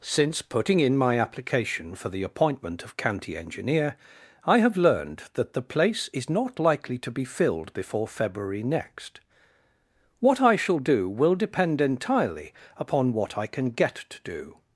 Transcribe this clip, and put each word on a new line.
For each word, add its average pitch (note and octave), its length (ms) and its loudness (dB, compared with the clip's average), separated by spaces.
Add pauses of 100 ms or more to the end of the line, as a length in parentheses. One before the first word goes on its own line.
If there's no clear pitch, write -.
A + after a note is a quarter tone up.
Since D#3 380 0
putting F3 380 2
in C3+ 180 4
my B2 220 4
application A#2 720 -2
for G2 160 -8
the F#2+ 140 -4
appointment F#2 600 -2
of - 140 -14
County F#2+ 400 -4
Engineer, B2+ 600 -4 (460)
I G#3+ 140 4
have A3 180 4
learned G2 480 2 (120)
that - 180 -2
the C3 80 -2
place F3+ 500 0
is B2+ 160 -6
not A3+ 320 -2
likely D#3 380 0
to B2+ 140 -10
be C3 120 -4
filled A2 500 -2
before G#2+ 340 -4
February G2+ 560 -4
next. - 560 -4 (1000)
What C4 220 4
I A#3 140 8
shall F3 240 0
do B2+ 280 2
will C#3 280 2
depend F3 460 0
entirely C3 680 0 (260)
upon B2+ 360 0
what G#2+ 240 -2
I G#2+ 80 -2
can C3 240 -4
get B2+ 400 -2
to - 140 -16
do. D#2 340 -10 (180)